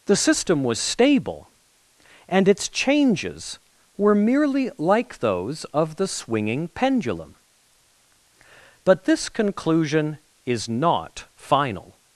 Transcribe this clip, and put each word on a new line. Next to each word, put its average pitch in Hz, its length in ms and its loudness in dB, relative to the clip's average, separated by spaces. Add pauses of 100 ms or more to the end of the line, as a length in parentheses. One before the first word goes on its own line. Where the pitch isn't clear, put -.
The 202 100 4
system 185 480 0
was 120 160 -2
stable, - 720 0 (760)
and 190 200 4
its 196 220 2
changes 247 880 0 (380)
were 208 180 4
merely 262 600 0
like 202 420 0
those 104 460 -2
of 156 320 -4
the 190 100 -4
swinging 113 600 -4
pendulum. 120 680 -4 (1500)
But 185 220 4
this - 240 0
conclusion 160 880 0 (280)
is 120 220 -4
not 117 580 -2 (100)
final. 127 680 -2 (140)